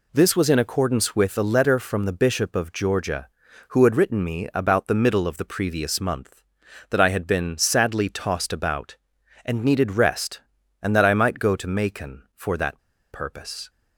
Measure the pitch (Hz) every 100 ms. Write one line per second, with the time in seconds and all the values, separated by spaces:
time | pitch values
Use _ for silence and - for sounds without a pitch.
0 | _ 131 180 - 147 127 117 - 131 120
1 | - 107 98 - 104 120 139 127 - 107
2 | 101 87 127 - 104 95 82 - 98 98
3 | 85 69 - _ _ - _ 131 123 110
4 | - 110 87 82 - - 95 95 - 107
5 | 120 104 87 - 87 - 92 80 76 -
6 | 95 71 64 _ _ _ _ - - 101
7 | 92 95 85 95 87 82 - 127 117 110
8 | 101 - 104 87 - 80 82 73 60 -
9 | _ _ _ _ - 120 123 135 120 98
10 | 98 - - - _ _ _ _ 98 107
11 | 101 104 117 - 107 98 90 98 104 -
12 | 73 67 _ _ - 85 76 - _ _
13 | _ - 71 71 - - - _ _